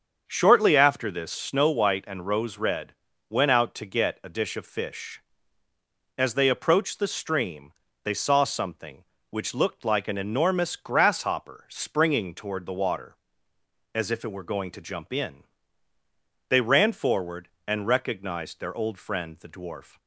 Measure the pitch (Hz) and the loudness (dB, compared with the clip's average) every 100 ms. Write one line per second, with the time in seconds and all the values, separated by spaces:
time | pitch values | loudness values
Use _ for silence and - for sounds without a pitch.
0 | _ _ _ - 180 226 208 143 143 135 | _ _ _ 2 6 8 8 6 6 4
1 | 110 85 82 - - 135 151 135 104 98 | -6 -4 -6 -8 -4 2 2 4 2 2
2 | 104 95 90 104 117 98 107 82 78 _ | -4 -8 -2 -2 -2 -2 -2 -2 -6 _
3 | _ _ _ 113 147 123 120 - 101 117 | _ _ _ 0 4 4 2 -4 -4 0
4 | 101 - 92 87 - 107 - - 82 - | 0 -2 -8 -4 -4 -4 -6 -6 -6 -8
5 | - - _ _ _ _ _ _ _ _ | -14 -16 _ _ _ _ _ _ _ _
6 | _ - 131 120 135 127 - 180 190 - | _ -2 0 2 2 2 4 4 2 -4
7 | 202 - - 156 104 76 71 _ _ _ | -4 -4 -2 -2 -2 -8 -18 _ _ _
8 | 107 104 - 143 139 - 95 - 80 67 | -6 -4 2 4 2 -2 -6 -6 -16 -16
9 | _ _ _ 107 - 123 180 _ 117 107 | _ _ _ -6 -6 -2 -2 _ 0 0
10 | 98 98 98 117 175 185 175 - - 131 | 0 -4 -2 0 2 2 -2 -6 -2 2
11 | 190 185 101 82 69 67 _ - - 147 | 4 2 -4 -4 -8 -20 _ -12 -4 0
12 | 160 139 92 85 104 95 87 92 95 82 | 2 2 -2 -8 -6 -6 -6 -4 -2 -4
13 | 62 _ _ _ _ _ _ _ _ 113 | -8 _ _ _ _ _ _ _ _ -6
14 | 107 117 117 98 85 101 92 95 80 90 | -4 -4 -6 -10 -4 -4 -4 -10 -10 -10
15 | 80 131 107 67 _ _ _ _ _ _ | -6 -6 -6 -10 _ _ _ _ _ _
16 | _ _ _ _ _ 131 113 139 214 196 | _ _ _ _ _ 2 4 4 4 2
17 | 139 104 87 87 87 _ - 107 104 127 | 0 0 -2 -10 -12 _ -6 -4 0 0
18 | - 98 98 85 82 - 90 - 110 98 | 0 -6 -6 -6 -8 -8 -8 -4 -6 -6
19 | - 95 82 80 85 92 90 76 - _ | -6 -4 -4 -12 -18 -12 -10 -10 -16 _